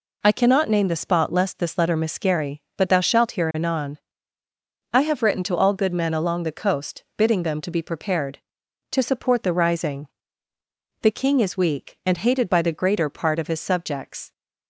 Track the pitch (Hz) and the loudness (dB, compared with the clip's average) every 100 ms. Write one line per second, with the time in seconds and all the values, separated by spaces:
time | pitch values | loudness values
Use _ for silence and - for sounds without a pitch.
0 | _ _ 208 - 240 269 - 214 196 165 | _ _ 2 4 4 4 4 2 2 -2
1 | - 175 156 180 190 - 170 - 170 160 | 0 0 2 0 -2 -2 -4 0 0 0
2 | 160 - 190 175 143 147 _ - 190 185 | -2 -2 -2 0 -2 -8 _ -4 2 2
3 | 180 226 240 - 160 160 170 165 143 143 | 2 2 2 0 -2 0 -2 -2 -4 -8
4 | _ _ _ _ _ _ _ _ _ 254 | _ _ _ _ _ _ _ _ _ 0
5 | 302 294 220 - 180 185 196 196 190 175 | 0 0 0 0 -2 2 2 2 -2 0
6 | 165 160 170 170 165 - 208 143 - - | -2 0 -2 -2 -4 -2 -2 -2 -4 -16
7 | _ - 220 202 165 151 170 165 - 165 | _ -2 0 2 0 -4 -2 -4 -4 -8
8 | - 175 139 139 _ _ _ _ _ - | -2 -2 -4 -10 _ _ _ _ _ -4
9 | 240 254 - 240 185 170 170 170 151 139 | -2 -2 0 0 2 0 0 0 -2 -6
10 | 143 _ _ _ _ _ _ _ _ _ | -12 _ _ _ _ _ _ _ _ _
11 | 220 - 269 277 196 - 175 143 - _ | 0 0 0 2 0 0 0 -2 -8 _
12 | 185 180 226 262 190 175 170 156 185 202 | -2 0 0 0 2 2 2 0 0 0
13 | 151 - 160 156 160 160 - 180 - 139 | -2 -2 -2 -2 -2 -6 -2 -4 -2 -8
14 | - - - _ _ _ | -8 -16 -18 _ _ _